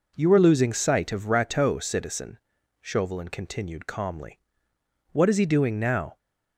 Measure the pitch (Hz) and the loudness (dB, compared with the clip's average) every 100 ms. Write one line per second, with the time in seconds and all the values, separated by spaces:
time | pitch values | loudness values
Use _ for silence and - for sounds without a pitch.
0 | _ - 160 196 175 143 123 117 - 127 | _ -2 4 8 8 6 2 0 0 0
1 | - 104 104 117 113 - 139 71 - 98 | -2 -6 0 0 0 0 0 -2 -4 -6
2 | 80 - 62 - _ _ _ _ - 113 | -6 -10 -12 -16 _ _ _ _ -6 -4
3 | 92 92 87 - 95 - 92 80 - - | -2 -6 -10 -12 -10 -8 -8 -10 -10 -8
4 | 98 82 62 - _ _ _ _ _ _ | -8 -8 -14 -18 _ _ _ _ _ _
5 | _ 143 185 202 180 151 131 107 117 120 | _ 0 2 2 2 2 2 0 -2 -2
6 | 73 - _ _ _ | -4 -14 _ _ _